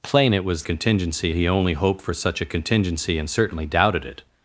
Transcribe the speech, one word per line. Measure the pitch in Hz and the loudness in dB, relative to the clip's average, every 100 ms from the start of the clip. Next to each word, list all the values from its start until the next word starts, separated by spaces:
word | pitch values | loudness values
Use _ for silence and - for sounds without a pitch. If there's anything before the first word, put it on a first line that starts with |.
Plain | - 143 131 | 2 4 4
it | 98 | 2
was | 92 82 | 0 -4
contingency | - 82 113 104 87 - 87 | -4 -2 2 2 0 -2 -2
he | 82 87 | 0 2
only | 95 92 | 2 2
hoped | 76 95 95 | 2 0 0
for | - | -6
such | 87 - 85 | -2 -4 -2
a | - | -4
contingency | 87 - 110 92 82 - 82 | -6 0 0 0 -2 -2 -4
and | 76 | -2
certainly | - 110 80 78 | -2 -2 -2 -2
doubted | 85 104 90 69 | 2 2 2 -6
it. | - _ _ | -16 _ _